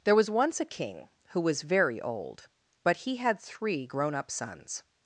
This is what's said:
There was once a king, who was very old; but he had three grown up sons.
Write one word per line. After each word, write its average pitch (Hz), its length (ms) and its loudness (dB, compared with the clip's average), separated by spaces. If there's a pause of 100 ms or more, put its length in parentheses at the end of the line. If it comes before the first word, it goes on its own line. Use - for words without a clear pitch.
There 208 120 6
was 214 140 6
once 254 300 2
a 320 60 -2
king, 98 440 -10 (200)
who 175 120 -2
was 160 200 2
very 151 400 2
old; 92 460 -8 (360)
but 175 140 4
he 262 200 -6
had 240 220 0
three 180 460 -4
grown 143 300 -2
up 139 160 -6
sons. - 520 -10 (220)